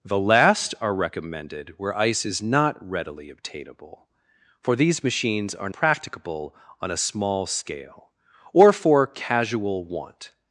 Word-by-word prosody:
The 100 - -2
last 180 - +5
are 105 -3 -2
recommended 80 -4 -8
where 100 0 -6
ice 110 +1 0
is 100 -1 -4
not 145 +7 +1
readily 75 -5 -8
obtainable, - - -16 0.5
for 125 - 0
these 155 +3 +1
machines 110 -5 -2
are 100 - -9
practicable 75 -4 -3 0.3
on - - -6
a - - -5
small 100 -3 -2
scale, 70 -1 -8 0.4
or 200 +3 +10
for 155 -9 +3
casual 115 -7 -3
want. 85 +1 -12
105 Hz, 130 wpm, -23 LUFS, 95-130 Hz, 0.5 s, or